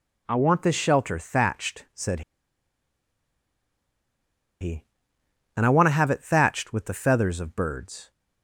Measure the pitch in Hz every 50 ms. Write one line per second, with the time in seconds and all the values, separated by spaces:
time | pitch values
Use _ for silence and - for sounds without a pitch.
0 | _ _ _ _ _ - 139 123 135 156 175 170 - 175 156 - - - 147 139
1 | - - 90 82 - - - 127 120 95 - - - - - - - _ _ -
2 | - 104 92 85 82 _ _ _ _ _ _ _ _ _ _ _ _ _ _ _
3 | _ _ _ _ _ _ _ _ _ _ _ _ _ _ _ _ _ _ _ _
4 | _ _ _ _ _ _ _ _ _ _ _ _ 95 85 82 80 _ _ _ _
5 | _ _ _ _ _ _ _ _ _ _ _ 107 113 120 131 160 170 165 143 156
6 | 156 139 135 - - - 165 156 147 - - - - - - 113 - - 95 -
7 | - 135 131 117 107 92 85 85 87 80 - - 92 78 71 64 - - - -
8 | - _ _ _ _ _ _ _